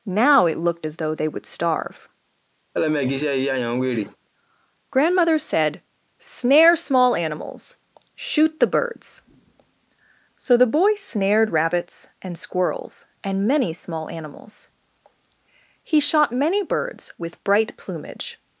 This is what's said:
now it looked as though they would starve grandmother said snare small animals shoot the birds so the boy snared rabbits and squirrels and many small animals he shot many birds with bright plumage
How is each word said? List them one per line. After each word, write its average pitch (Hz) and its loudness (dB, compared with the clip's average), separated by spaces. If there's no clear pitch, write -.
now 226 4
it 160 0
looked 170 -2
as 156 -8
though 156 -2
they 156 -2
would - -6
starve - -4
grandmother 330 2
said 156 0
snare 320 4
small 254 2
animals - -6
shoot - 0
the 226 4
birds - -4
so - 2
the 233 6
boy 349 4
snared 208 2
rabbits 165 -2
and 175 -6
squirrels - -2
and 196 0
many 247 2
small 160 -6
animals - -10
he - 2
shot 302 2
many 311 0
birds - -4
with - -8
bright 214 0
plumage - -10